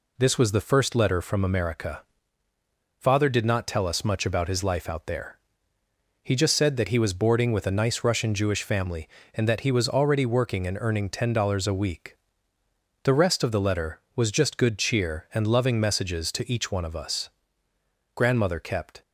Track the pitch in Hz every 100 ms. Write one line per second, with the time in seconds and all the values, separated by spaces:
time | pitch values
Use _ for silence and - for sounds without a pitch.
0 | _ - 127 - 117 104 - 135 - 120
1 | 101 90 - 101 92 95 87 80 82 73
2 | _ _ _ _ _ _ _ _ _ _
3 | 131 139 143 123 110 117 - 117 90 -
4 | 107 98 98 90 85 95 98 87 - 82
5 | - 80 57 - _ _ _ _ _ _
6 | _ _ - 131 156 - 151 127 95 120
7 | 110 90 110 117 120 107 98 98 113 -
8 | 120 113 113 101 104 101 - 101 92 85
9 | 78 - - - 110 110 139 123 107 131
10 | 147 143 127 123 120 95 92 98 113 107
11 | 98 - 120 113 101 101 101 95 101 80
12 | - _ _ _ _ _ _ _ _ _
13 | - 135 180 - 127 107 98 87 80 -
14 | _ - 113 - - - 123 104 - 110
15 | 85 78 - 113 107 120 127 113 107 -
16 | 95 85 82 - - 120 - 95 82 80
17 | 73 - - _ _ _ _ _ _ _
18 | _ - 123 123 98 85 - 92 - -
19 | _